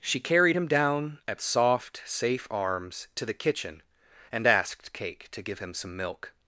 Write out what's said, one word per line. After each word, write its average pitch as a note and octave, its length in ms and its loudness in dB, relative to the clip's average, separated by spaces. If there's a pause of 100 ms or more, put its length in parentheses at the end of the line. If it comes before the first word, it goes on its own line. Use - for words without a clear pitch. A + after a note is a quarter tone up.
She - 180 -2
carried E3+ 380 4
him F3 140 0
down, D3 580 0
at G#2 140 -6
soft, B2 640 2
safe B2 440 -2
arms, F#2 680 -4
to B2+ 80 -6
the A2+ 80 -4
kitchen, - 500 -4 (480)
and A2+ 160 0
asked - 460 4
cake - 400 -8
to G2+ 100 -10
give G2 160 -6
him F2+ 140 -8
some F2+ 240 -8
milk. - 360 -8 (140)